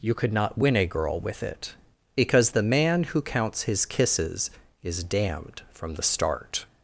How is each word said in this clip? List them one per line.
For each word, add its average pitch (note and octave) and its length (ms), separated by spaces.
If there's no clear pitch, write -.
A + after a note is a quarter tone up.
You A2+ 120
could G#2+ 200
not G#2 240
win C3+ 180
a G2 100
girl D#2 340
with - 240
it, - 300
because B2 360
the A2 120
man D#3 420
who - 180
counts A2+ 420
his G#2 220
kisses - 640
is F2 220
damned F#2 580
from E2 220
the - 60
start. - 640